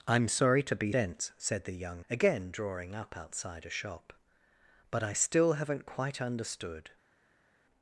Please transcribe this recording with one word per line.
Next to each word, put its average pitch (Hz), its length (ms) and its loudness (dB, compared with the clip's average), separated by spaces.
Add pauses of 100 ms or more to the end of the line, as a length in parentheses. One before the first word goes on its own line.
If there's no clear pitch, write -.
"I'm 120 200 6
sorry 131 360 4
to 135 120 0
be 104 180 0
dense," 104 500 0
said - 260 -4
the 95 120 -6
young 87 340 -8
again 120 400 2
drawing 95 440 -6
up 107 220 -10
outside 82 480 -10
a 87 60 -12
shop. - 420 -8 (800)
"But 117 120 0
I 104 120 -4
still 165 400 4
haven't 147 320 -2
quite 135 340 -4
understood." 113 720 -4 (920)